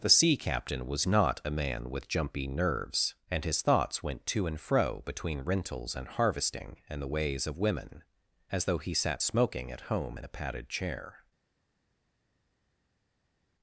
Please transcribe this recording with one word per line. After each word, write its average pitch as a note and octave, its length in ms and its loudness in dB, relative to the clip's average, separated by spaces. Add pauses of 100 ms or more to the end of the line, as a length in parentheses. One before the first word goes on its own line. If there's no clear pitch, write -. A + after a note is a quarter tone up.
The C3+ 80 0
sea E3 260 8
captain B1+ 520 -2
was C#2+ 200 0
not F#2 380 4
a D2 60 0
man B1+ 380 -2
with C2 180 -6
jumpy C#2+ 400 -2
nerves, C2+ 680 0 (140)
and D#2+ 160 -2
his D#2 160 0
thoughts A#2 420 2
went C#2 240 -4
to G2 200 0
and D#2 120 -2
fro C#2 460 0
between D#2 360 -4
rentals D2 540 -2
and C2 120 -6
harvesting - 680 -2 (120)
and D2 120 -4
the C#2 60 -4
ways C#2+ 400 0
of D2 100 -6
women D#2+ 460 -2 (480)
as F#2 140 0
though F2 120 2
he E2+ 160 -4
sat D2+ 300 0
smoking A2 500 0
at - 100 -8
home C#2 360 -2
in - 100 -10
a - 60 -12
padded B1 400 -6
chair. - 560 -6 (2500)